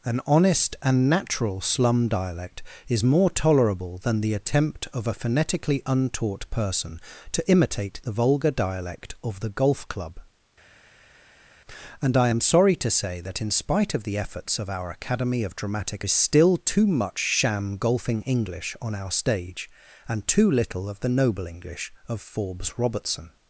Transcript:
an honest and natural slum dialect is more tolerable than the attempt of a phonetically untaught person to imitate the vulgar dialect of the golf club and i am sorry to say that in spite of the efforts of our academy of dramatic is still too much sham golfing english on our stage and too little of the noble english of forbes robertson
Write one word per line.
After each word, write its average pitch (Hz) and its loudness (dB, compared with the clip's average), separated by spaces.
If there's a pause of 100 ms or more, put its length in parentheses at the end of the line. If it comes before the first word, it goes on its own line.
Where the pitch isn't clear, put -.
an 120 -2
honest 165 4
and 131 4
natural 107 -2
slum 120 2
dialect 92 -4 (240)
is 117 2
more 160 6
tolerable 101 2
than 110 0
the 107 0
attempt 147 0
of 117 -4
a 113 0
phonetically 139 -2
untaught 123 -2
person 90 -2 (340)
to - -2
imitate 143 2
the 120 -6
vulgar 135 2
dialect 92 -4 (100)
of 95 -6
the 113 -4
golf 135 0
club 85 -8 (1800)
and 127 2
i 123 6
am 117 2
sorry 185 4
to 113 -2
say 90 -4
that 95 -8
in 107 -2
spite 202 0
of 113 -4
the 101 -2
efforts - -6
of 98 -6
our 92 -6
academy 123 -4
of 90 -4
dramatic 101 -4
is - -2
still 170 4
too - 2
much 123 0
sham 101 -2
golfing 113 0
english 104 -2
on 110 -4
our 98 -6
stage 90 -4 (380)
and 110 -4
too 214 4
little 110 0
of 101 -10
the 127 -2
noble 123 2
english 87 -12 (160)
of 113 -6
forbes 95 -6
robertson 110 -4 (180)